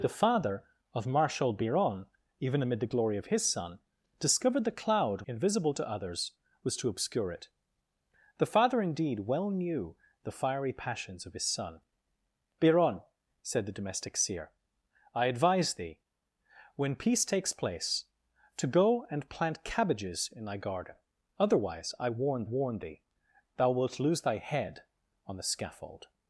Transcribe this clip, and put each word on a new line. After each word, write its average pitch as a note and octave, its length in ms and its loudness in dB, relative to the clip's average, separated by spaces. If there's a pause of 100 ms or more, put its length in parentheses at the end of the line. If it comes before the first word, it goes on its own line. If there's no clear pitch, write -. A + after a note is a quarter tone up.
The - 80 2
father F#3+ 540 0 (320)
of A2 100 -2
Marshal C3+ 480 2
Biron, A2+ 540 0 (320)
even C3+ 240 0
amid B2 160 0
the A#2 80 0
glory A2+ 300 2
of G2 100 -6
his G#3+ 180 0
son, F2 320 -2 (420)
discovered B3+ 440 2
the - 160 -4
cloud C#3 460 2
invisible D#3 480 0
to C#3+ 160 -4
others, F#2 440 -6 (300)
was - 140 -2
to B2 120 0
obscure G2 420 -2
it. - 180 -12 (880)
The - 80 4
father, A#3+ 380 4
indeed, D3+ 380 0
well C#3+ 280 0
knew F3 480 -2 (280)
the A#2+ 60 -4
fiery C3+ 420 -2
passions A2 520 -8
of F2 80 -14
his - 140 -6
son. E2 340 -6 (800)
"Biron," D#3+ 420 4 (400)
said A2+ 240 -4
the G2+ 80 -8
domestic G2 420 -8
seer, E2+ 360 -4 (640)
"I A#2+ 100 2
advise D#3+ 480 4
thee, E2 280 -8 (760)
when C#3 200 0
peace A#3 300 2
takes - 280 0
place, - 520 -4 (520)
to D#3 100 0
go G#3 420 4
and D3 220 -4
plant D#3+ 340 -4
cabbages G#2 680 0
in A2 140 -12
thy G2+ 140 -6
garden, F#2+ 380 -6 (420)
otherwise G#2+ 600 2
I B2 120 -2
warn B2 340 -2
warn A#2+ 360 -2
thee, D#2+ 240 -10 (540)
thou B2+ 160 4
wilt B2+ 260 0
lose D3+ 240 2
thy A2+ 160 0
head B2+ 460 -6 (420)
on G2 100 -10
the F2+ 140 -6
scaffold!" - 560 -10 (240)